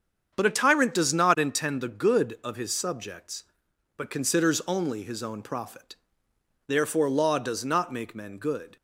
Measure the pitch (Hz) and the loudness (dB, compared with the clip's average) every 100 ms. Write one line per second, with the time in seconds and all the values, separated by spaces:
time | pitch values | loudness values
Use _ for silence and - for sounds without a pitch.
0 | _ _ _ - 202 214 262 302 247 185 | _ _ _ 0 0 4 4 4 4 2
1 | 147 165 180 160 143 - 156 139 123 104 | 2 4 6 6 4 0 -4 -4 -6 0
2 | 202 240 120 - 123 117 110 - 180 143 | 4 4 2 -4 -10 -8 -6 -4 -4 -6
3 | 107 87 - - _ _ _ _ _ - | -10 -14 -14 -16 _ _ _ _ _ -14
4 | 143 147 131 170 165 147 - 190 165 107 | -8 -4 2 4 4 2 -2 -2 -2 -4
5 | 101 113 117 107 104 127 113 - _ - | -8 -8 -8 -10 -8 -8 -8 -16 _ -20
6 | _ _ _ _ _ _ - 143 147 160 | _ _ _ _ _ _ -2 0 0 0
7 | 143 135 156 147 123 110 131 165 175 123 | 2 2 2 0 -2 -6 0 0 0 -8
8 | 113 110 104 98 147 127 80 _ | -10 -12 -14 -8 -6 -6 -10 _